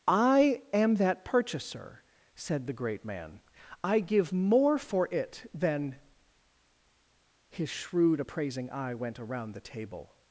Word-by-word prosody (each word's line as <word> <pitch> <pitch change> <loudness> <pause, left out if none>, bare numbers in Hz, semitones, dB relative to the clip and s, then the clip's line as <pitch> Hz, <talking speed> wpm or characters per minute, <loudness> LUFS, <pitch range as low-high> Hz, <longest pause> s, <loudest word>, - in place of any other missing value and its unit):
"I 260 +6 +6
am 220 +2 +5
that 185 -2 +1
purchaser!" 245 -1 -3 0.3
said 145 -7 -4
the 140 - -5
great 115 -3 -6
man. 85 -7 -10 0.4
"I 205 +5 +3
give 200 -3 +1
more 240 +11 +4
for 200 -10 -1
it - - -5
than" 145 -6 -2 1.5
his 160 -3 -5
shrewd 165 -3 +2
appraising 135 -4 -5
eye 130 -2 -6
went 120 0 -7
around 115 -2 -8
the 100 - -13
table. 110 -1 -12
170 Hz, 130 wpm, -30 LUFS, -, 1.5 s, I